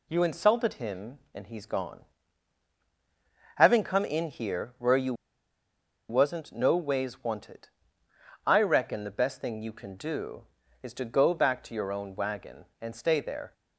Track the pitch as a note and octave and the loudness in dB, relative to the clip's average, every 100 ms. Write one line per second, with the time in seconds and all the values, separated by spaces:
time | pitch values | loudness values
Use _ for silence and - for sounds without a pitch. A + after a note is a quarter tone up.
0 | _ E3 F3 - G#3+ A#3 A3 - A#2 F#2 | _ 0 0 4 4 4 -2 -2 -6 -6
1 | G#2+ C#3+ _ - G2 A2 - G2+ E2+ G1+ | -10 -14 _ -14 -10 -12 -4 -4 -4 -10
2 | - _ _ _ _ _ _ _ _ _ | -20 _ _ _ _ _ _ _ _ _
3 | _ _ _ _ _ - E3+ A3+ F3+ F#3+ | _ _ _ _ _ 6 6 6 2 -2
4 | G3+ D#3 E3 - G#2+ F2+ A#2 - A#2+ C3+ | 0 -2 -4 -4 -2 -2 -4 -2 2 2
5 | C3 A#2+ _ _ _ _ _ _ _ _ | 2 -6 _ _ _ _ _ _ _ _
6 | - A#2 C#3+ E3+ - A#2 B2+ F3 D3 C3+ | -2 2 2 0 -8 0 2 2 0 -2
7 | C3 - A#2 G#2+ - - - _ _ _ | -2 -6 -6 -6 -8 -20 -20 _ _ _
8 | _ _ - - - F3+ G3+ D3 B2+ G#2+ | _ _ -20 -6 2 4 6 2 2 -6
9 | G#2 G2+ C3 - B2+ A2 A2 A2 G#2 G2 | -6 0 -2 0 -6 -4 -8 -8 -12 -8
10 | D#3 C#3+ D2+ A#1 - _ _ _ A#2+ - | -6 -6 -6 -10 -16 _ _ _ -14 -8
11 | A#2 C3+ D3 E3 C#3 B2+ - A2+ G2 G2+ | 0 4 4 4 0 0 -6 -4 -2 -4
12 | G2+ F#2+ G2+ G#2 - C2 F2 _ A#2 A#2 | -6 -4 -4 -4 -12 -18 -20 _ -12 -4
13 | E3 D#3+ - C#2 - _ _ | 0 0 -2 -8 -10 _ _